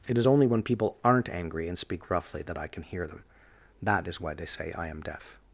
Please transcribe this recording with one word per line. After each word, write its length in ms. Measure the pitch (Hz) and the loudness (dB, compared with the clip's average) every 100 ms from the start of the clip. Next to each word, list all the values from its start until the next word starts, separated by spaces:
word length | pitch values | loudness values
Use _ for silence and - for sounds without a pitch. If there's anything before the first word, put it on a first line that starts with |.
| - | 2
It 100 | 120 | 4
is 100 | 123 | 6
only 200 | 143 131 | 6 6
when 160 | 113 | 4
people 340 | 104 117 107 - | 2 0 0 2
aren't 260 | 120 123 117 | 4 4 2
angry 380 | 87 85 80 82 | -6 -6 -6 -4
and 100 | 90 | -4
speak 320 | - 90 - | -4 -8 0
roughly 320 | 90 - 76 | -2 -2 -10
that 140 | 78 80 | -8 -6
I 100 | 78 | -8
can 160 | - | -10
hear 240 | 80 90 80 | -10 -8 -8
them. 160 | - - _ - _ _ _ | -10 -20 _ -20 _ _ _
That 260 | 104 98 90 | 0 0 0
is 120 | - | -6
why 140 | 85 | -6
they 120 | 76 85 | -6 -4
say 260 | - 80 - | -4 -4 -6
I 100 | 82 | -8
am 140 | 78 | -8
deaf." 380 | 78 78 - - _ | -10 -12 -16 -20 _